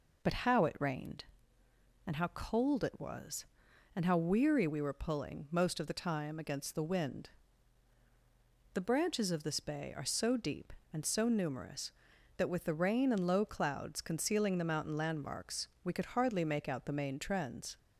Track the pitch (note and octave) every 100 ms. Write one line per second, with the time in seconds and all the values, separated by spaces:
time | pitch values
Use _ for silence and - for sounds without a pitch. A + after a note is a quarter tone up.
0 | _ _ F3 - A#3+ B3 D#3+ - C#3 C3
1 | - D3 - - _ _ _ _ _ _
2 | - D3 F3 - - A3+ C4 C4+ D3+ -
3 | - A#2+ - - - _ _ - _ -
4 | E3+ F3 E3 G#3 D4 D4+ D#3+ D3+ C#3+ -
5 | - D3 - - D3 E3+ F3+ - D3+ E3
6 | F3+ D3+ D3 D#3 D3+ C#3 - - D#3 F#3
7 | C#3+ G#2 - - _ _ _ _ _ _
8 | _ _ _ _ _ _ - G3+ F#3 C4
9 | E4+ D4 G3 E3 D#3 - - D3 C#3+ -
10 | C3+ - A3+ B3+ D#3 C3 - - _ D#3
11 | - - A#3 A3 E3+ B2+ F2+ - - _
12 | - - - - E3+ E3+ - D#3 F3+ A#3
13 | C4+ G#3+ F3 F#3+ G#3+ - D#3+ C#3 - -
14 | - D#3+ - G#3+ G#3 F3+ E3 D#3 D3+ D3+
15 | D#3+ D#3 C3+ - - - - _ F3+ F3
16 | - B3 B3+ G3 D#3 D3 - C3 - C#3+
17 | C#3+ C3+ - G3 C3+ B2 - - _